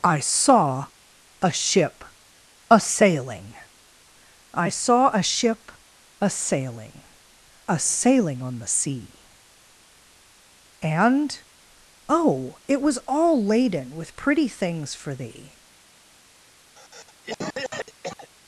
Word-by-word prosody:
I - - +3
SAW 140 - +3 0.6
A - - +2
SHIP - - +1 0.7
A 230 - +10
SAILING 130 - +1 1.0
I 175 +2 -1
saw 245 +6 +3
a 215 -4 0
ship 225 +3 0 0.5
a 200 - +1
sailing, 125 -9 -5 0.6
A - - 0
sailing 235 - +2
on 125 -1 -9
the 115 - -15
sea; 135 -6 -2 1.6
And, 235 - +1 0.7
oh! 210 - 0
it 275 0 0
was 295 -2 +1
all 300 -3 +2
laden 200 - 0
With 165 -1 -13
pretty 295 +1 +1
things 170 - -6
for 145 - -11
thee! 130 -4 -16
190 Hz, 90 wpm, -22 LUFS, -, 1.6 s, A